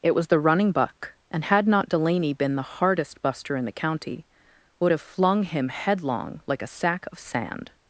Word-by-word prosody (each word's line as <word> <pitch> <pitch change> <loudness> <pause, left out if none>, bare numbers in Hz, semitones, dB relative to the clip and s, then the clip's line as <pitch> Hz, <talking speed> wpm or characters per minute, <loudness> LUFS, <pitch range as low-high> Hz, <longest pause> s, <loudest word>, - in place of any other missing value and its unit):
It 165 - +4
was 170 -1 +1
the 170 -1 +5
running 160 +7 +4
buck, 130 -7 -2 0.2
and 160 -3 -4
had 205 +4 +4
not 200 -2 +4
Delaney 165 -2 +1
been 140 0 -1
the 135 - -2
hardest 170 +2 -1
buster 135 +1 -3
in 125 -2 -2
the 110 - -6
county, 160 +6 -5 0.5
would 175 -1 +4
have 165 -3 +3
flung 190 +5 +2
him 145 -8 -3
headlong 155 - -3
like 140 -2 -3
a - - -6
sack 175 +1 -2
of - - -18
sand. - - -7
165 Hz, 200 wpm, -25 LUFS, 140-185 Hz, 0.5 s, the